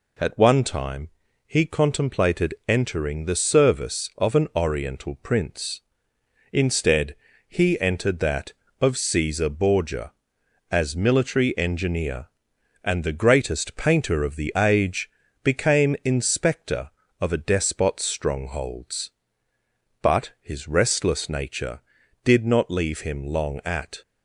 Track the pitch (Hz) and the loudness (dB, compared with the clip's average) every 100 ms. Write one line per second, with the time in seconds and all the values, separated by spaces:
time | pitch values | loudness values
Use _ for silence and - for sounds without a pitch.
0 | _ _ 85 - 113 135 120 78 67 67 | _ _ -6 6 6 6 2 -4 -6 -8
1 | 78 _ _ _ _ 151 160 - 151 143 | -12 _ _ _ _ 0 0 2 0 2
2 | 139 - 90 85 82 - - 117 123 85 | -2 2 2 2 -2 -2 0 0 0 -2
3 | 73 76 80 90 - 151 143 73 62 - | -4 -4 -4 -2 4 6 6 4 -4 -8
4 | - - 101 151 156 95 82 73 69 67 | -10 -2 0 2 0 0 0 0 -4 -6
5 | - 71 - 117 76 - - - _ _ | -10 -10 -2 -2 -2 -8 -12 -12 _ _
6 | _ _ _ _ _ 139 131 - - 78 | _ _ _ _ _ 0 0 2 2 2
7 | 73 - _ _ _ - 180 170 95 90 | 0 -10 _ _ _ 0 2 2 0 0
8 | 98 87 78 71 - _ _ _ 135 131 | -2 0 -2 -2 -6 _ _ _ 0 0
9 | - 87 78 76 78 76 98 98 78 65 | -2 0 0 -2 -4 0 2 2 0 -8
10 | 55 _ _ _ _ _ _ 87 76 78 | -10 _ _ _ _ _ _ -2 0 0
11 | 107 131 127 131 127 - 87 85 92 85 | 2 2 2 0 0 0 -2 -2 -2 -2
12 | 76 64 - _ _ _ _ _ - 90 | -4 -6 -12 _ _ _ _ _ -4 -2
13 | 82 78 113 135 - 76 - - 151 165 | -2 2 4 4 2 -6 -6 -4 0 0
14 | - 80 73 76 76 95 104 104 98 92 | 2 -2 -2 -4 -4 0 4 4 2 -4
15 | - _ _ _ 135 131 156 147 143 143 | -12 _ _ _ -4 0 2 4 2 0
16 | 131 127 - - 165 160 - 64 65 _ | -2 -2 0 0 -2 -2 -6 -6 -6 _
17 | _ _ 87 82 76 98 - - 92 - | _ _ -2 -2 0 0 0 0 0 0
18 | - - 78 67 67 71 64 62 62 - | -6 -4 -4 -4 -6 -8 -8 -10 -10 -10
19 | - _ _ _ _ _ _ _ _ _ | -10 _ _ _ _ _ _ _ _ _
20 | 80 80 - _ - 71 76 80 95 - | 0 0 -2 _ -12 -12 -2 0 2 0
21 | 92 76 - 73 69 - 64 60 _ _ | -2 -2 -4 -6 -6 -8 -8 -10 _ _
22 | _ _ - 120 113 117 - 90 80 80 | _ _ 4 4 4 0 2 -2 -2 -4
23 | 80 71 69 80 76 71 85 82 - - | -6 -6 -4 -2 -2 -6 -6 -6 -8 -18
24 | _ _ | _ _